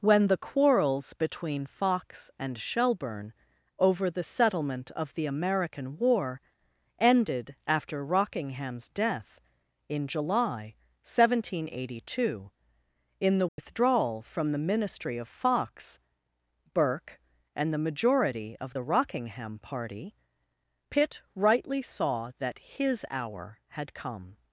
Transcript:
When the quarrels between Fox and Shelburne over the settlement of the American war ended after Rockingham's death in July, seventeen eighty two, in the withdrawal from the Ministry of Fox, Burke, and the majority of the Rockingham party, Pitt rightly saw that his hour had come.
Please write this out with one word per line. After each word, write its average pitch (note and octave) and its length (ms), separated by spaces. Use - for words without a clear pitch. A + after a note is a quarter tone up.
When G#3 240
the F#3+ 120
quarrels F#3 760
between D3 540
Fox - 720
and C3 180
Shelburne A#2+ 760
over F#3 320
the E3+ 140
settlement D3+ 680
of D#3 220
the D#3 140
American D#3 720
war F#3 420
ended G#3 580
after D3+ 360
Rockingham's C#3 880
death G3 500
in D3 180
July, D3+ 680
seventeen A3 680
eighty B2 460
two, A#2 320
in F#3+ 180
the F#3 80
withdrawal E3+ 800
from D3+ 300
the D3 120
Ministry F#3 540
of A#2 80
Fox, - 720
Burke, D3 460
and D#3 160
the D3+ 140
majority D3 720
of C3 140
the B2+ 120
Rockingham A#2+ 760
party, A#2 560
Pitt - 340
rightly A#3 480
saw B2+ 560
that B2+ 200
his C4+ 520
hour G#2+ 480
had D3 220
come. G2+ 440